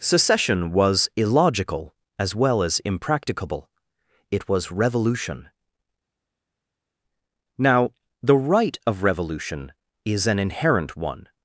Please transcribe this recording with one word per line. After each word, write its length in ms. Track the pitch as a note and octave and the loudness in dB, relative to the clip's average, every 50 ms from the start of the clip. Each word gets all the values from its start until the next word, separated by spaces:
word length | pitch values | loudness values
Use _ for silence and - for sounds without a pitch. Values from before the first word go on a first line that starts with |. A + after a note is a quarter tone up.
| - | 0
Secession 680 | - - F3 - - A3 A3 - - G#2 F2+ F2 E2 | 2 2 2 4 2 2 0 2 0 0 -2 -2 0
was 380 | E2+ F#2+ G2 G2 G2 F#2+ - - _ | 2 2 4 4 2 0 -2 -2 _
illogical 760 | A2 A2 G#2+ A#2 D3 F3 E3+ A#2+ F#2+ F#2+ - D#2+ D2 D#2+ D#2 _ _ _ _ _ | -2 0 2 4 4 4 2 2 -2 -4 -4 -6 -8 -8 -12 _ _ _ _ _
as 160 | - G2 F2+ F#2 | -4 -4 -4 0
well 300 | G#2+ C3 C3+ B2 G#2 F2+ | 0 0 2 2 2 0
as 160 | E2 - - | 0 -2 -4
impracticable; 880 | - G2+ G2 F2 - - D#3 C#3+ - - G2 - G2 - - C#2+ - _ _ _ _ _ _ _ _ _ _ _ _ _ | -4 -4 -4 -4 -2 -2 -2 -2 -2 -6 -6 -6 -6 -6 -8 -10 -10 _ _ _ _ _ _ _ _ _ _ _ _ _
it 180 | - G2 - - | -4 -4 -2 0
was 220 | G2 F#2 E2+ - | -2 -2 -2 -4
revolution. 800 | F2 F#2+ A2 B2 A#2+ A#2+ A2 A#2 B2 A#2 - - D2 B1 C#2 - _ _ _ _ _ _ _ _ _ _ _ _ _ _ _ _ _ _ _ _ _ _ _ _ _ _ _ _ _ _ _ _ _ _ _ _ _ _ _ _ _ - | -2 0 0 0 0 0 0 0 -2 -2 -6 -8 -10 -12 -14 -20 _ _ _ _ _ _ _ _ _ _ _ _ _ _ _ _ _ _ _ _ _ _ _ _ _ _ _ _ _ _ _ _ _ _ _ _ _ _ _ _ _ 0
Now, 320 | C3 C#3 B2+ B2 B2 A#2+ _ _ _ _ _ _ | 2 4 4 4 2 0 _ _ _ _ _ _
the 160 | - B2+ C#3 | 4 4 4
right 400 | C3+ C3+ C#3+ F#3 A3 A#3 E3+ - - _ | 4 4 2 2 2 2 0 -2 -2 _
of 180 | A#2 G#2 F#2 | -4 -2 2
revolution 720 | F#2+ G2 F2+ E2 F2 D#2+ D#2+ D2+ - - E2 D2 C2+ C2 - _ _ _ _ _ _ | 2 2 2 2 -2 -4 -4 -8 -8 -8 -8 -8 -10 -12 -16 _ _ _ _ _ _
is 220 | G#2+ G#2+ G2+ F#2 | -4 -2 0 0
an 120 | A2+ G#2 G2+ | 0 0 0
inherent 560 | G2 G2 - - D#3 E3 C3+ F#2+ D#2 - - | 0 -2 -4 -2 0 2 2 2 0 -4 -8
one. 320 | - E2 D2 C2 - F2 _ _ _ | -6 -6 -6 -6 -8 -16 _ _ _